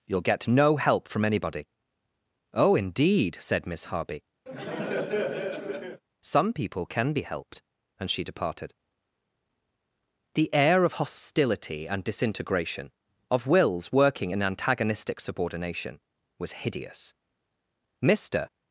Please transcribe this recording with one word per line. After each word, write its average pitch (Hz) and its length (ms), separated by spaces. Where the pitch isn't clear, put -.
"You'll 92 160
get 104 260
no 143 300
help 135 300
from 107 160
anybody." 85 440
"Oh, 175 220
indeed!" 123 640
said - 280
Miss 85 180
Harby. 78 380
"Some 185 320
people 92 320
can 127 280
be 135 100
helped." - 400
And 92 120
she 92 120
departed. 82 520
The 156 180
air 165 320
of 160 100
hostility 101 920
and 95 160
disintegration, 92 880
of 123 160
wills 131 440
working 131 400
in 101 120
antagonistic 107 760
subordination, 85 800
was - 260
hideous. - 520
Mister. 127 480